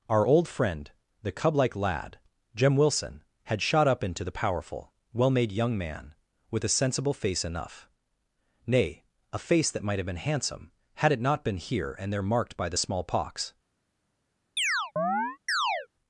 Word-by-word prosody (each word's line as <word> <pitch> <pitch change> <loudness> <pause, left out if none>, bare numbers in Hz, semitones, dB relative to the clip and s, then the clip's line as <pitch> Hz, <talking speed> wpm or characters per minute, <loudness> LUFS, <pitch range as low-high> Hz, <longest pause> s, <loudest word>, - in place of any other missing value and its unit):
Our 110 -2 +5
old 160 +5 +6
friend, 85 - -2 0.3
the - - -4
cub 160 -1 +1
like 130 -6 +3
lad, 100 -7 -3 0.4
Jem 135 +1 +5
Wilson, 140 - +2 0.2
had - - -3
shot 155 -2 +5
up 130 - +2
into 90 -4 -4
the - - -6
powerful, - - -4 0.2
well 125 +3 +4
made 120 -4 +2
young 115 +3 0
man, 80 -3 -8 0.3
with 110 0 -3
a 110 - 0
sensible 135 +4 +2
face 90 -10 -1
enough; 85 -1 -9 0.8
nay, - - +1 0.3
a - - -4
face 170 -3 +3
that - - -6
might 100 -1 -1
have 95 - -4
been 95 - -5
handsome, 145 - -3 0.2
had 155 - +4
it 140 - +2
not 145 +4 +1
been 110 -4 -2
here 80 - -4
and 95 +1 -5
there 100 -1 -2
marked 115 +5 -1
by - - -2
the - - -1
small - - 0
pox. - - -3
115 Hz, 165 wpm, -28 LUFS, 95-140 Hz, 0.8 s, old